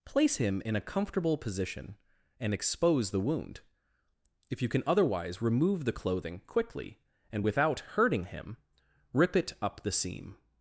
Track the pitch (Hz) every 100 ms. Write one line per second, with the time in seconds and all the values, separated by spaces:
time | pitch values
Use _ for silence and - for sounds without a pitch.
0 | - 277 302 - 107 98 113 107 - 196
1 | 208 - 165 151 117 95 92 - 62 104
2 | _ _ _ _ 110 104 - - 170 147
3 | 104 98 107 156 64 - _ _ _ _
4 | _ _ _ _ _ 120 120 135 - 170
5 | 160 90 87 92 113 117 175 196 127 -
6 | 92 92 82 87 - - 226 - 53 -
7 | _ _ _ 107 104 117 156 139 - -
8 | 233 123 87 85 - 117 _ _ _ _
9 | _ 123 175 185 - - 101 - 101 -
10 | 90 98 95 98 _ _